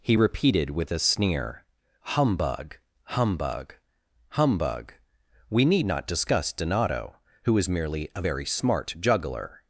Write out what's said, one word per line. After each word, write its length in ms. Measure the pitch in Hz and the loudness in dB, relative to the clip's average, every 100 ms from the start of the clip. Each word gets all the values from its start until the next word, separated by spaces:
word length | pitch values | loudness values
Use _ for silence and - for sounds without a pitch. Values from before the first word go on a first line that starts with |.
He 160 | - 113 | 4 4
repeated 540 | 110 - 139 92 69 | 4 4 2 4 0
with 220 | 73 80 | -2 -2
a 80 | 82 | -2
sneer: 640 | - - 101 76 57 - _ _ _ _ | 0 0 0 0 -4 -10 _ _ _ _
"Humbug! 760 | - - 135 87 76 57 73 - _ _ | -4 0 2 2 -2 -2 -10 -16 _ _
humbug! 680 | - - 117 82 69 57 67 - _ _ _ _ _ | -6 0 0 0 -4 -6 -10 -20 _ _ _ _ _
humbug! 640 | - 151 95 73 58 58 - _ _ _ _ _ | 0 2 2 0 -4 -12 -20 _ _ _ _ _
We 160 | 110 139 | 2 4
need 200 | 190 | 4
not 220 | 107 71 - | 2 -2 -2
discuss 460 | 85 - 110 - | -4 0 -2 -2
Donato, 640 | - 82 101 110 62 52 _ _ _ | -4 -2 0 0 -4 -8 _ _ _
who 140 | - 110 | 2 2
is 100 | 92 | 2
merely 420 | 87 78 78 76 | -2 -2 -4 -6
a 80 | - | -4
very 260 | 87 69 71 | -4 -4 -6
smart 500 | - 127 90 - 80 | -2 0 0 -2 -2
juggler. 600 | 104 107 73 60 50 - | 0 2 0 -6 -10 -14